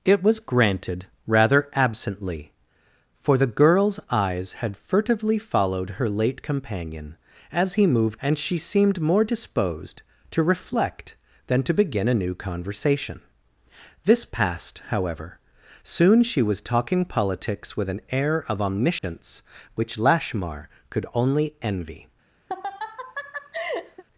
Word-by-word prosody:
It 195 Hz, 0 st, +5 dB
was 220 Hz, +2 st, +4 dB
granted 100 Hz, -, +1 dB, 0.2 s
rather 115 Hz, +6 st, +5 dB
absently; 100 Hz, -, -1 dB, 0.7 s
for 140 Hz, -2 st, +4 dB
the 135 Hz, -, +4 dB
girl's 175 Hz, -, +4 dB
eyes 95 Hz, -2 st, 0 dB
had 110 Hz, -4 st, -5 dB
furtively 220 Hz, -, +1 dB
followed 95 Hz, -, -1 dB
her 115 Hz, -, +1 dB
late 110 Hz, +5 st, -1 dB
companion 85 Hz, -, -6 dB, 0.3 s
as 180 Hz, +2 st, +1 dB
he 210 Hz, -1 st, +5 dB
moved 115 Hz, -, +2 dB
and 145 Hz, +2 st, +1 dB
she 165 Hz, +3 st, -1 dB
seemed 200 Hz, +1 st, +3 dB
more 180 Hz, +8 st, +4 dB
disposed 100 Hz, -, -3 dB, 0.3 s
to 160 Hz, -, +1 dB
reflect 180 Hz, +2 st, -2 dB, 0.3 s
than 130 Hz, +1 st, +2 dB
to 170 Hz, -, +1 dB
begin 120 Hz, -, +1 dB
a 125 Hz, -, +3 dB
new 90 Hz, -5 st, -1 dB
conversation. 100 Hz, +10 st, -3 dB, 0.8 s
This -, -, +5 dB
passed, -, -, -3 dB
however; 85 Hz, -2 st, -4 dB, 0.4 s
soon 205 Hz, +8 st, +6 dB
she 195 Hz, -, +2 dB
was 105 Hz, -2 st, 0 dB
talking 125 Hz, +10 st, +1 dB
politics 100 Hz, -, -3 dB
with 100 Hz, -2 st, -2 dB
an 100 Hz, +3 st, -5 dB
air 150 Hz, +4 st, 0 dB
of 105 Hz, -2 st, -2 dB
omniscience 100 Hz, -, -2 dB, 0.3 s
which 115 Hz, -1 st, -3 dB
Lashmar 105 Hz, -, 0 dB, 0.2 s
could -, -, -3 dB
only 150 Hz, +5 st, +1 dB
envy. 85 Hz, -7 st, -6 dB
120 Hz, 120 wpm, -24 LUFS, -, 0.8 s, soon